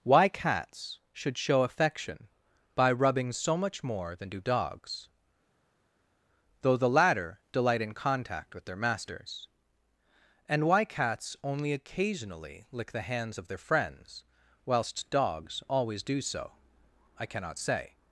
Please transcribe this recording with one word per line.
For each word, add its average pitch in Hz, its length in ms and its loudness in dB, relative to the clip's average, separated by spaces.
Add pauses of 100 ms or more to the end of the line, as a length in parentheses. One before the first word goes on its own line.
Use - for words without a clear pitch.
Why 156 260 8
cats - 680 -4 (160)
should - 240 -4
show 135 240 4
affection - 640 -2 (460)
by 127 180 6
rubbing 127 420 2
so - 220 0
much 190 280 -4
more 92 320 -4
than 95 140 -10
do 95 120 -6
dogs, - 680 -2 (1500)
though 127 160 4
the 123 120 4
latter 123 500 4 (120)
delight 123 280 2
in 110 140 -4
contact 120 640 -4
with 90 100 -12
their 92 100 -8
masters, - 720 -6 (1000)
and 151 180 2
why 190 200 4
cats - 580 -4
only 147 300 -2
occasionally 117 1000 -6
lick 117 200 -8
the 110 120 -6
hands 113 340 -6
of 92 120 -12
their 95 100 -6
friends, - 640 -2 (420)
whilst - 460 0
dogs 90 580 0
always 113 320 0
do 139 200 -2
so, - 320 -8 (680)
I 117 80 -4
cannot 92 320 -8
say. - 400 -4 (140)